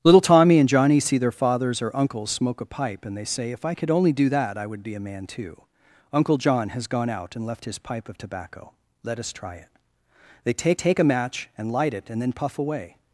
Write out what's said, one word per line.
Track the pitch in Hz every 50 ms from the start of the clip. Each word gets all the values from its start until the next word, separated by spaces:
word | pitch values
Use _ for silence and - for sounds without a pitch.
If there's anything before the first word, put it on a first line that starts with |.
| _
Little | 165 175 185
Tommy | - - 170 165 165 175 170
and | 156 139
Johnny | 120 139 131 135 143 147 143
see | - - 139 127
their | 123 120
fathers | 113 - 135 123 123 120 127 123 120 -
or | 120 110 -
uncles | 135 139 135 - 110 107 107
smoke | - - 127 123 123 -
a | 110
pipe | _ - - 139 117 98 - -
and | 107 101
they | 104 107
say, | - - - 120 117
"If | 123 - -
I | 160 170
could | - - 156
only | 160 175 185 170
do | 143 135 143 135
that | 139 143 131 104 101
I | 104 104
would | 107 110 101
be | 101 113 104
a | 101
man | 101 101 98 98 98
too; | - - - 107 82 - - _ _ _ _ _ _ _ _ _ _
uncle | - 147 151 - 156 131
John | - 151 131 123 110 95
has | - 127 113
gone | - - 120 120 117
out | 113 95 90 - -
and | 120 110
left | 113 117 - -
his | 120 101
pipe | - _ - 123 113 - -
of | 101
tobacco, | - - 98 98 92 87 - - - - - _ _ _ _ _ _ -
let | 113 117 117
us | 113 -
try | - - - 92 87
it." | 87 87 _ _ _ _ _ _ _ _ _ _ _ _ - - _ _
They | 120 120
take | - - 165 175
take | - - 175 180 -
a | 170
match | 147 127 123 123 120 - - - _ _
and | - 110 113
light | 117 131 151 151 113
it, | 98 _ -
and | 113 113
then | 123 127 123
puff | - 147 135 - -
away. | 143 147 151 131 90 82 _ _ _ _